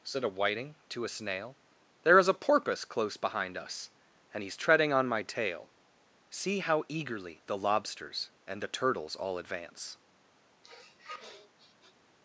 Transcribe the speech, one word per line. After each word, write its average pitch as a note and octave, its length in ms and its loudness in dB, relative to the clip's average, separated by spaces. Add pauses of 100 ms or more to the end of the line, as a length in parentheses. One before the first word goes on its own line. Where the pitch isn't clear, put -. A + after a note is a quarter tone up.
said C3+ 200 -4
a A#2 60 2
whiting G#2 460 0 (140)
to B2 140 -4
a G#2+ 60 -2
snail, G#2 500 -6 (420)
"There's F3+ 260 8
a F#3+ 60 4
porpoise - 520 2
close G#2+ 320 -2
behind F#2+ 380 -2
us, - 360 -10 (420)
and G#2+ 80 -4
he's G2 160 -10
treading D#3 340 6
on C3 160 4
my A2+ 140 0
tail. G2 520 -4 (540)
See - 300 -4
how D#3+ 320 0
eagerly A2+ 560 -8
the G#2 120 -2
lobsters G2+ 760 0 (160)
and G2 160 -6
the G2+ 40 -4
turtles G2 480 -2
all F#2 220 -4
advance! F2 600 -10 (2250)